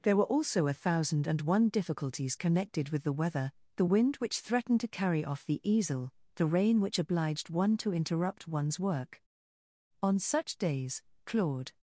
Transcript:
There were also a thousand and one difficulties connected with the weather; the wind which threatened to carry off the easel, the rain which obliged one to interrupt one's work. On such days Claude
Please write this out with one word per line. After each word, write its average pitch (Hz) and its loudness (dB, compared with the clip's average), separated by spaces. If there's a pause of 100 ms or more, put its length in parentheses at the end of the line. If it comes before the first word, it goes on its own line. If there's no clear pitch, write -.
There 202 4
were 202 2
also 269 2
a 143 2
thousand 156 0
and 160 0
one 202 2
difficulties 139 -4
connected 170 -2
with 151 -4
the 147 0
weather; 143 -2 (240)
the 180 2
wind 220 2
which - -6
threatened 240 0
to 233 -4
carry 175 0
off 143 -6
the 151 0
easel, 156 0 (260)
the 170 2
rain 202 4
which 196 0
obliged 160 -2
one 196 2
to 208 -2
interrupt 170 -2
one's 151 -2
work. 170 -4 (800)
On 196 2
such - -2
days 135 -4 (240)
Claude 143 -2 (200)